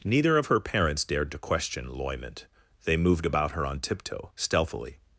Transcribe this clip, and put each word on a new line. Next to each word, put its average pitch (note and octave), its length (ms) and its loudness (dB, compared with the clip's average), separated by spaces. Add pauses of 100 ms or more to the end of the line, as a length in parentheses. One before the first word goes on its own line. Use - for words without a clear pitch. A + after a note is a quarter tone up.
Neither D3 340 4
of D3 100 2
her A2+ 120 4
parents D#2+ 460 0
dared D2 260 -2
to D2 60 -10
question - 500 -4
Loyment. C2 600 -8 (400)
They E2 100 4
moved E2+ 300 4
about D2+ 260 0
her D#2 140 -4
on C#2 140 -6
tiptoe, - 540 -8
stealthily. C2+ 640 -2 (180)